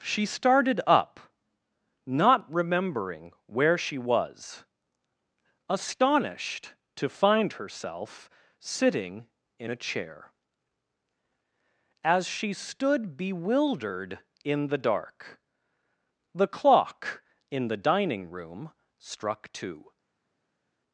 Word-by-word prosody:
She 210 - 0
started 260 +5 +4
up, - - +5 0.9
not 190 - +4
remembering 170 - -2
where 150 +9 +3
she 150 -4 -4
was, 120 -1 -2 1.0
astonished 255 +10 0 0.2
to - - -2
find 215 +2 +3
herself - - -11 0.3
sitting 115 - -1 0.3
in 115 -1 -7
a 120 - -4
chair. - - -7 1.7
As 175 +3 +3
she 205 +2 -3
stood 230 - -2
bewildered 190 - -2 0.3
in 145 0 -1
the 145 +1 -1
dark, 130 - -4 0.9
the 195 +3 +2
clock 280 +7 +3 0.3
in 135 -4 -3
the 110 -3 -4
dining 135 - +1
room 90 - -13 0.3
struck - - -7
two. - - -11
170 Hz, 90 wpm, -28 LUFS, -, 1.7 s, up